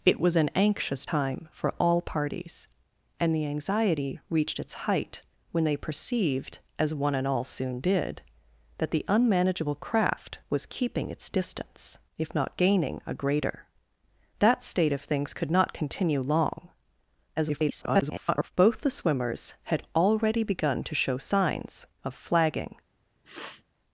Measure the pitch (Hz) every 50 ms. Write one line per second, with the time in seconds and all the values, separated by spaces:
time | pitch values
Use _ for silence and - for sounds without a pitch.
0 | _ 185 - - - 180 160 165 151 147 - - 202 214 202 - - - 139 131
1 | - - - 147 139 135 131 - 156 - _ - - 147 - - 175 170 170 175
2 | - - - 160 147 143 - - - - - - - _ _ _ _ _ _ _
3 | _ _ _ _ 175 165 160 156 151 147 147 147 - - 196 220 226 208 160 151
4 | 139 135 - 156 _ _ 170 160 151 156 - - - - - - - - 202 156
5 | - - - - - _ _ _ _ _ - 170 160 156 147 143 - - 151 -
6 | - - 240 240 202 151 131 131 147 - - - _ _ _ - 151 147 156 143
7 | 143 143 143 131 131 135 135 123 127 - - - 135 127 127 123 135 180 196 175
8 | - 58 - - - - _ _ _ _ _ _ _ _ - - 156 156 - 160
9 | - - 196 226 247 240 202 180 180 185 180 - 160 147 143 - - - - 226
10 | 202 - - - - - - - _ _ 143 143 - - - - 254 233 - -
11 | 208 - - - - - - 185 180 - - - - - _ - - - - -
12 | _ _ _ - 160 - - 160 139 - - - 180 190 202 190 156 - 76 -
13 | - - 131 135 - 139 143 147 - 107 - - - _ _ _ _ _ _ _
14 | _ _ _ _ _ _ _ _ 202 220 254 - - - - - 165 151 143 139
15 | - - 151 139 143 - - - 160 139 165 185 185 - - - 160 139 - -
16 | 185 165 147 135 127 135 151 165 156 - - - - - _ _ _ _ _ _
17 | _ _ _ _ _ _ _ 160 156 156 147 - 156 147 - - - - 131 196
18 | 143 127 - - - - - - - - _ - 180 220 226 - - 277 - -
19 | - 170 147 127 123 120 - - - - - _ _ - 160 - - _ _ 160
20 | 175 202 220 214 214 214 214 226 220 214 185 - - 143 123 - 135 - 151 -
21 | - - 127 131 - - - 196 190 147 - - - - - - - _ _ _
22 | - 135 131 - - - 170 170 165 156 - - 80 - - - _ _ _ _
23 | _ _ _ _ _ - - - - - - - _ _ _ _ _ _